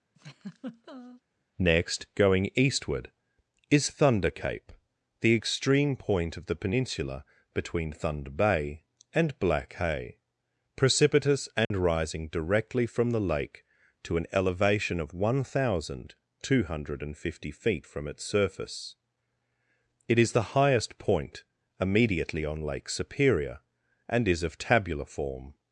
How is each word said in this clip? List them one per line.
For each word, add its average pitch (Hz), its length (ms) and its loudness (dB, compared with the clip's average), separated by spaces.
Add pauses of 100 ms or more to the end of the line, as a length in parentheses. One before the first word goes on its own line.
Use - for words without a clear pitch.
(1600)
Next, - 580 2
going 95 420 4
eastward, 127 540 -2 (600)
is 147 180 2
Thunder 107 420 2
cape, - 420 -8 (480)
the 113 140 6
extreme 139 600 0
point 85 420 -2
of 85 100 -12
the 82 100 -2
peninsula 92 640 -4 (300)
between 82 400 -4
Thunder 73 380 -6
bay 78 540 -2 (280)
and 160 260 0
Black 76 360 0
hay, 71 440 -6 (560)
precipitous 143 800 2
and 110 220 0
rising 80 500 0
directly 101 600 0
from 120 240 0
the 117 100 0
lake 76 420 -2 (400)
to 82 140 -2
an 82 160 -2
elevation 95 680 2
of 78 140 -6
one 117 320 0
thousand 87 680 -4 (280)
two 127 220 2
hundred 76 520 -6
fifty - 360 -8
feet 95 340 -2
from 73 220 -10
its - 180 -12
surface. - 720 -4 (1120)
It 113 80 4
is 117 160 4
the 113 240 0
highest 139 400 2
point - 460 -2 (360)
immediately 92 680 0
on 78 160 -6
Lake 71 260 -6
Superior, 78 680 -2 (500)
and 120 180 2
is 85 160 2
of 82 140 -4
tabular 90 480 0
form. 67 480 -8 (200)